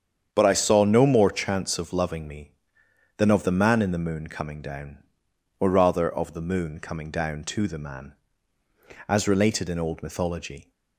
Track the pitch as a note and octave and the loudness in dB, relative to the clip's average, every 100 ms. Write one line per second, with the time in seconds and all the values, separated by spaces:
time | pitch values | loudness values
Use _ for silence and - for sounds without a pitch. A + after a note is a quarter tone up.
0 | _ _ _ - G#2 F#2+ - G#2+ G2+ A2+ | _ _ _ 4 4 4 4 4 6 6
1 | C#3 B2 G2 - - G2 - - E2+ F2+ | 6 6 4 2 -4 -4 -4 -6 -4 -2
2 | F2+ E2 D2+ D2 C#2+ _ _ _ _ _ | -2 -4 -10 -14 -16 _ _ _ _ _
3 | _ - G#2+ G#2 F#2 F2+ G#2+ A#2 G2 E2+ | _ 0 4 4 2 2 4 2 0 -2
4 | E2 D#2+ D#2+ - D2+ D2+ C#2+ C#2+ C#2+ C#2+ | -4 -6 -10 -10 -10 -10 -10 -12 -12 -18
5 | _ _ _ _ _ _ G2 F#2+ F2+ E2+ | _ _ _ _ _ _ 2 6 4 4
6 | E2+ - E2+ F2 E2 F#2 D#2+ D#2 - E2 | -2 -2 -8 -8 -4 -4 -4 -8 -10 -10
7 | D#2 E2+ D#2 D2+ D2 - G2+ D#2+ D2 C2 | -8 -6 -6 -6 -8 -4 -4 -6 -10 -12
8 | C#2 _ _ _ _ _ _ _ _ - | -16 _ _ _ _ _ _ _ _ -18
9 | - G#2 G2+ F#2+ G#2+ G#2+ F2+ E2+ D#2+ D#2+ | -2 0 2 2 2 0 -6 -4 -4 -6
10 | F#2 - F2 E2+ - C#2 _ _ _ | -8 -4 -4 -4 -10 -16 _ _ _